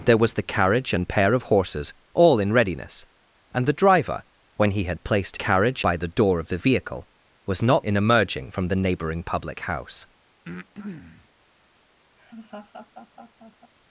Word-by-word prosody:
There 120 Hz, -2 st, +6 dB
was 115 Hz, +1 st, +3 dB
the -, -, -4 dB
carriage 120 Hz, +8 st, +1 dB
and 90 Hz, 0 st, -1 dB
pair 100 Hz, +3 st, +2 dB
of 130 Hz, -1 st, +1 dB
horses, 80 Hz, -7 st, 0 dB, 0.2 s
all 170 Hz, -8 st, +6 dB
in 100 Hz, 0 st, -1 dB
readiness; 110 Hz, -8 st, 0 dB, 0.5 s
and 125 Hz, 0 st, -2 dB
the 150 Hz, -1 st, 0 dB
driver, 190 Hz, -7 st, +3 dB, 0.3 s
when 105 Hz, -1 st, +2 dB
he 100 Hz, -1 st, -3 dB
had 90 Hz, -2 st, -7 dB
placed 100 Hz, -4 st, -2 dB
carriage 110 Hz, +6 st, +1 dB
by 85 Hz, -, +1 dB
the 85 Hz, +1 st, -6 dB
door 95 Hz, 0 st, +1 dB
of 80 Hz, -, -9 dB
the 90 Hz, -, -4 dB
vehicle, 125 Hz, +8 st, -1 dB, 0.4 s
was 95 Hz, -3 st, -2 dB
not 120 Hz, -1 st, +2 dB
in 105 Hz, -1 st, -2 dB
emerging 105 Hz, -1 st, +2 dB
from 95 Hz, -2 st, -5 dB
the 95 Hz, -, -2 dB
neighbouring 85 Hz, -3 st, -3 dB
public -, -, -7 dB
house. -, -, -5 dB
100 Hz, 145 wpm, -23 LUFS, 90-120 Hz, 0.5 s, There